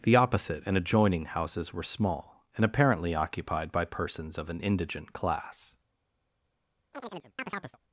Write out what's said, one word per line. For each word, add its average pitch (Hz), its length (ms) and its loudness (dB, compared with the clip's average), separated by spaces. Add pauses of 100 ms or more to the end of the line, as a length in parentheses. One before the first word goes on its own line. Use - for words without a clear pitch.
The 113 120 6
opposite 123 480 2
and 95 140 2
adjoining 92 480 4
houses 82 480 -4
were 85 80 -6
small, - 720 -4
and 110 100 2
apparently 104 520 2
occupied 80 560 -4
by 87 120 0
persons - 540 -6
of 78 100 -8
an 85 120 -6
indigent 87 520 -2
class. - 640 -6 (2250)